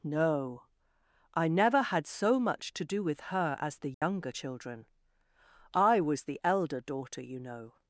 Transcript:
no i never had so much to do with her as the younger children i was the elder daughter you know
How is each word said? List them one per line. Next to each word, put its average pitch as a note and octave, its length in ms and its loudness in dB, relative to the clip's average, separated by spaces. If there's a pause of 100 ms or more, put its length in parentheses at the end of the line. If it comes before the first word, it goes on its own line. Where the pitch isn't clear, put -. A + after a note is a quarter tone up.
no D3 600 0 (720)
i E3 120 4
never A3+ 360 4
had E3+ 240 0
so A#3+ 320 2
much A3 340 -2
to - 100 -6
do G3 200 -2
with D3+ 260 -4
her E3+ 300 -2
as D3 200 -6
the C#3+ 120 -6
younger E3 400 -2
children A#2+ 560 -10 (880)
i G3+ 280 6
was D3 220 0
the - 200 -6
elder F3 380 2
daughter C3+ 400 -8
you B2+ 180 -10
know A#2+ 360 -12 (140)